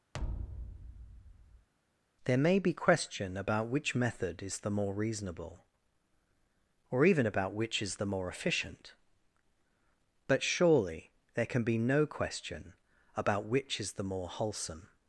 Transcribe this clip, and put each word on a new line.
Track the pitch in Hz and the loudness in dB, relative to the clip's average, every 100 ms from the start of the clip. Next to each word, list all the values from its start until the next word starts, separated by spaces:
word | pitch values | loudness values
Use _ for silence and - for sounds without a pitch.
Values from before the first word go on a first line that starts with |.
| _ - - - - - - - - - - - - - - - _ _ _ _ _ _ - | _ -6 -4 -4 -8 -10 -12 -14 -18 -18 -20 -20 -20 -20 -20 -20 _ _ _ _ _ _ 0
There | 127 | 4
may | 156 196 | 4 4
be | 180 | 2
question | - - 165 - - 98 95 | 2 4 4 2 -6 -6 -4
about | 98 107 113 | 0 0 0
which | 139 - 123 | -2 0 0
method | 120 - 87 82 | 0 -2 -6 -6
is | 98 - | -8 -6
the | 107 | -2
more | 104 101 | 0 0
reasonable, | 98 110 107 98 82 80 90 _ _ _ _ _ _ _ _ _ _ _ _ _ | -2 -4 -4 -6 -8 -12 -14 _ _ _ _ _ _ _ _ _ _ _ _ _
or | 127 165 | 4 6
even | 160 110 | 6 2
about | 98 95 | 2 -2
which | 104 113 - | -2 -2 -2
is | 101 - | -4 -4
the | 101 | -2
more | 95 90 | -2 -4
efficient. | - 180 - - - - - _ _ _ _ _ _ _ _ _ _ _ _ - | -4 -2 -2 -4 -12 -20 -20 _ _ _ _ _ _ _ _ _ _ _ _ 0
But | 135 | 0
surely | - - 175 147 92 80 - _ _ | 2 4 6 6 4 -6 -12 _ _
there | - 113 | -2 0
can | 123 | 2
be | 113 113 | 2 2
no | 117 143 151 | 4 2 2
question | - 90 - - 78 85 - _ _ _ - | 0 -4 -4 -10 -12 -14 -20 _ _ _ -2
about | 107 104 107 | 0 0 0
which | 127 - - | -2 -2 -6
is | 98 | -6
the | - | -4
more | 98 95 87 | -4 -4 -6
wholesome. | - 110 104 - 82 - _ | -4 -4 -2 -8 -10 -16 _